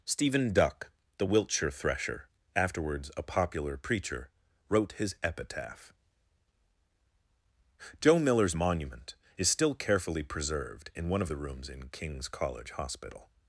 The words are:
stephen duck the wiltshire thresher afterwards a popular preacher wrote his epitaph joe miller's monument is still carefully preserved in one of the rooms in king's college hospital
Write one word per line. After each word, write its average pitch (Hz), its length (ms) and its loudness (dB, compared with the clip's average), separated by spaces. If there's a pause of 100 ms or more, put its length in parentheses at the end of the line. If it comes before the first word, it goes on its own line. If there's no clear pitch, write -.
stephen 135 460 2
duck 87 400 2 (280)
the 98 60 2
wiltshire 95 460 2
thresher - 580 -4 (260)
afterwards 78 640 0
a 76 60 -4
popular 76 540 -2
preacher 67 540 -4 (380)
wrote 107 240 4
his 104 300 -2
epitaph - 720 -6 (2000)
joe 165 180 8
miller's 117 360 4
monument 80 600 -2 (220)
is - 120 2
still 151 260 2
carefully 90 480 0
preserved 71 720 -6
in 85 140 -4
one 98 140 2
of 80 80 -2
the 76 80 -4
rooms 69 320 -8
in 65 200 -14
king's 71 400 -8
college 62 440 -6
hospital - 580 -10 (180)